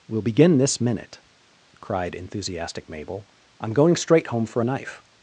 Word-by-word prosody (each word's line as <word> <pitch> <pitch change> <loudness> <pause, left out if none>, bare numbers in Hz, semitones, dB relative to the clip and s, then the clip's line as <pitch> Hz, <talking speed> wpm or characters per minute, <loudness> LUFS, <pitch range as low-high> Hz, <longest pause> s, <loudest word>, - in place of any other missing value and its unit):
"We'll 110 -1 -4
begin 150 +8 +5
this 135 0 +2
minute!" 115 -5 -4 0.6
cried 90 -2 -5
enthusiastic 90 -2 -9
Mabel. 75 -2 -12 0.3
"I'm 110 +2 -7
going 160 +6 +5
straight 165 -1 +3
home 115 -2 -2
for 115 +2 -3
a - - +1
knife." 130 +3 -5
115 Hz, 160 wpm, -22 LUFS, 95-135 Hz, 0.6 s, begin